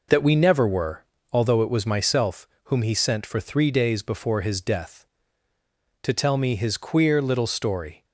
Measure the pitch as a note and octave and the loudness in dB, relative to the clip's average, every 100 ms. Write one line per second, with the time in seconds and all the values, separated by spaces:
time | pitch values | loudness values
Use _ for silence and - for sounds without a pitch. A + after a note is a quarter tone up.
0 | _ D3 C#3+ D3+ F3+ D3 A2+ F#2 D#2+ D#2 | _ 4 4 4 4 4 2 0 -2 -8
1 | _ _ _ B2 A#2 A2+ A2 A#2 G#2 G#2 | _ _ _ 0 2 2 2 -2 0 -2
2 | - C#3+ G#2 - - _ - C3 A2 G#2+ | 0 0 -2 -6 -20 _ -4 -2 0 -2
3 | - A2 - A2+ - C#3+ D3+ C3 A#2 A2 | -2 -4 -4 -8 -2 0 2 2 0 -2
4 | - - A#2 G#2+ G2 F#2+ G#2 F#2+ D#2+ - | -4 -6 -2 -2 -2 -4 -4 -4 -6 -20
5 | _ _ _ _ _ _ _ _ _ _ | _ _ _ _ _ _ _ _ _ _
6 | - A#2+ C#3+ C#3 B2+ A2 A2+ - - E3 | -6 -2 0 0 0 -2 -4 -4 -2 0
7 | D#3+ D3 C3+ B2 A#2 - A2+ F#2 D#2 - | 2 2 0 -2 -2 -4 -4 -4 -6 -16
8 | _ | _